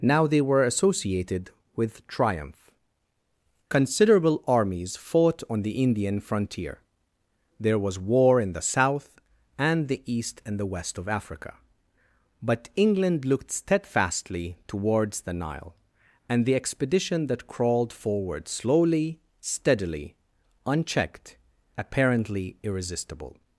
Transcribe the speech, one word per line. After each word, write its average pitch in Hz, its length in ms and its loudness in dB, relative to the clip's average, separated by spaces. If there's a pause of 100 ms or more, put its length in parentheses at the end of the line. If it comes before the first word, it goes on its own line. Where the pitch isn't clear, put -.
Now 147 240 4
they 147 160 4
were 135 220 4
associated 95 880 0 (240)
with 113 320 -4
triumph. 87 640 -4 (960)
Considerable 160 760 4
armies 95 480 0
fought 165 520 2
on 110 140 -2
the 110 220 -2
Indian 101 360 0
Frontier. 98 600 -6 (800)
There 110 180 2
was 98 220 -2
war 127 420 4
in 95 120 -4
the 82 100 -8
South 139 580 -2 (380)
and 156 280 0
the 131 140 -4 (100)
East 117 320 -6
and 104 160 -6
the 104 60 -2
West 92 320 -6
of 90 100 -8
Africa. 101 460 -8 (880)
But 117 340 -2
England 185 500 2
looked 131 260 0
steadfastly 90 1040 -2 (100)
towards 107 540 -2
the 90 120 -8
Nile 80 420 -8 (520)
and 120 200 2
the 131 80 2
expedition 160 720 -2
that 123 180 -4
crawled 120 480 0
forward 95 560 -4
slowly, 160 720 0 (220)
steadily, 85 720 -2 (500)
unchecked, 143 720 -2 (420)
apparently 104 840 0
irresistible. 87 760 -8 (180)